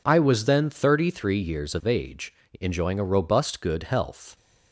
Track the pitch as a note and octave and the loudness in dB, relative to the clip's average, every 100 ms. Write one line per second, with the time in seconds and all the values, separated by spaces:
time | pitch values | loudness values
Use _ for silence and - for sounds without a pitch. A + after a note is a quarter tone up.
0 | - E3 C#3+ A2+ A2 C#3+ D3+ - C#3+ D3 | 4 4 4 2 2 2 0 0 2 2
1 | E3+ E3+ G2+ G2+ F2 D#2 D2 F2 F#2+ A#2 | 0 -2 -2 0 -2 -4 -4 -4 -2 -2
2 | C2 - - _ _ - F#2 F2+ F2 G2 | -4 -12 -16 _ _ -8 -4 -2 -2 -2
3 | F#2+ G2 E2 A2+ D3+ - F#2 E2 F2 B2+ | 0 0 2 0 0 -6 -4 -4 -2 -4
4 | - - - - _ _ _ | -4 -10 -20 -20 _ _ _